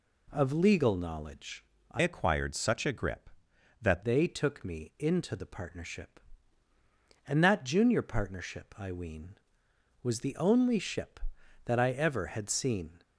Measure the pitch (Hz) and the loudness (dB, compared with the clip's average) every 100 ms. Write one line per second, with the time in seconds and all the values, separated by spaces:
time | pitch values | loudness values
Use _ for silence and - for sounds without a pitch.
0 | _ _ - 139 135 151 202 190 123 92 | _ _ -10 -2 0 4 6 6 4 2
1 | 85 80 76 69 - - _ _ _ - | -2 -6 -10 -14 -16 -16 _ _ _ -2
2 | 180 - 92 76 71 - - 117 - 104 | -2 0 2 2 0 -2 -2 0 -2 -2
3 | 80 55 - - _ _ _ _ 101 85 | -4 -4 -14 -20 _ _ _ _ 0 2
4 | 117 123 170 - 147 - 92 80 76 _ | 2 2 2 0 -4 -4 -10 -10 -12 _
5 | 151 180 - 90 - - 87 85 - - | -2 -2 -2 -8 -8 -10 -10 -10 -12 -12
6 | - - - - _ _ _ _ _ _ | -14 -20 -20 -20 _ _ _ _ _ _
7 | _ _ - 143 180 208 127 170 240 185 | _ _ -2 4 6 4 2 4 4 4
8 | - 107 98 92 - 87 - - 98 90 | 2 -2 -2 -6 -10 -12 -14 -12 -8 -8
9 | 85 78 85 98 _ _ _ _ _ _ | -8 -10 -14 -18 _ _ _ _ _ _
10 | 123 113 139 131 170 240 247 226 - - | -4 -2 -4 0 4 4 4 0 -2 -8
11 | - - - - - - - 120 127 127 | -8 -6 -6 -6 -20 -14 -2 2 2 2
12 | 160 127 85 113 101 - 135 104 80 85 | 0 0 -4 -6 -4 -2 0 -2 -4 -14
13 | _ | _